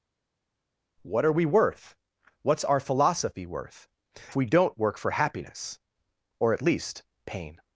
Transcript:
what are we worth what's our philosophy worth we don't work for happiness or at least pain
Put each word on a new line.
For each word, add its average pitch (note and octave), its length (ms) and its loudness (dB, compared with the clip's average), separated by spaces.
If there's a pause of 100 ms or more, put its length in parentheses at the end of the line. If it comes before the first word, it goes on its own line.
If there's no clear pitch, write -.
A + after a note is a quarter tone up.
(1040)
what A2 220 0
are D#3+ 60 6
we E3 140 2
worth D3+ 500 0 (460)
what's D3 240 0
our C#3 160 2
philosophy C3+ 640 0
worth E2 420 -10 (460)
we C3+ 120 2
don't C3 300 2
work G#2+ 220 0
for G2+ 140 -2
happiness - 680 -6 (600)
or A2+ 140 2
at F#2+ 80 -4
least - 420 -2 (220)
pain E2 340 -12 (160)